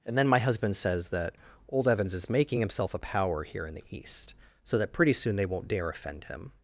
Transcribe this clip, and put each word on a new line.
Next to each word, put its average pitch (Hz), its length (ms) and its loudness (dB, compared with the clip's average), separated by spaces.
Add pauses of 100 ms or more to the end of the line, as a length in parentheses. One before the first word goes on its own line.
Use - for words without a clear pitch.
And 120 120 -2
then 139 100 6
my 127 120 8
husband 113 360 2
says 90 340 0
that 87 260 -2 (340)
old 131 180 2
Evans 101 260 2
is 90 160 -4
making 127 300 2
himself 101 340 0
a 98 60 -6
power 92 460 -2
here - 220 -8
in 80 80 -10
the 82 160 -12
East; - 440 -8 (300)
so - 140 0
that 104 140 0
pretty 156 200 4
soon 113 240 0
they 98 100 0
won't - 220 -4
dare 87 220 -2
offend 76 360 -10
him." - 260 -12 (120)